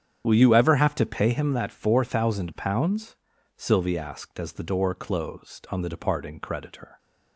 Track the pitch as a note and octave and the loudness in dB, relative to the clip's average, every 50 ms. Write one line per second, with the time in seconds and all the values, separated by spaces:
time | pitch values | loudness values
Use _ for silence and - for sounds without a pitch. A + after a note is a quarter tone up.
0 | _ _ _ _ _ B2 A2 A2 B2+ B2 A2 A#2 B2 D#3 D3+ C3 D3 D3 - - | _ _ _ _ _ 2 6 6 6 8 8 6 6 6 4 4 2 0 2 0
1 | D3+ - - - G2+ A#2 A#2+ C3 D3 D3 C3+ A#2+ G#2+ G#2 - _ - G#2+ A2+ C3 | -2 -2 0 0 0 0 0 0 -2 -2 -2 -2 -4 -6 -8 _ 0 2 2 2
2 | B2 - - A2+ A2+ A#2 G#2+ G2+ F2+ E2+ - - - G2 G2+ A2 D3 F3+ G3+ G#3+ | 2 0 -2 0 0 0 0 -2 -6 -6 -8 -6 -4 -2 0 0 0 0 -2 -4
3 | G#3+ - _ _ _ _ _ _ _ _ _ _ - - A2+ F#2+ F2 F2+ F2 E2 | -6 -10 _ _ _ _ _ _ _ _ _ _ 0 2 2 2 2 0 -2 -2
4 | D2+ D2+ D2 - - _ _ - E2+ D#2+ - - E2 E2 G2 F#2 F#2+ F#2 F#2 _ | -4 -8 -12 -14 -16 _ _ -10 -10 -10 -8 -10 -6 -4 -2 0 0 -2 -2 _
5 | - - G2+ E2+ D#2+ D#2 - - _ - - - - - G2+ F#2 F2 E2+ E2 - | -6 -4 -4 -4 -4 -6 -10 -14 _ -20 -20 -20 -12 -8 -6 -4 -4 -4 -6 -4
6 | - G2 E2+ D2+ C#2+ D2+ D#2 - - - E2+ D2+ - - - - - - - _ | -2 -2 -2 -2 -6 -10 -12 -12 -8 -8 -8 -8 -8 -14 -18 -20 -20 -20 -20 _
7 | _ _ _ _ _ _ _ | _ _ _ _ _ _ _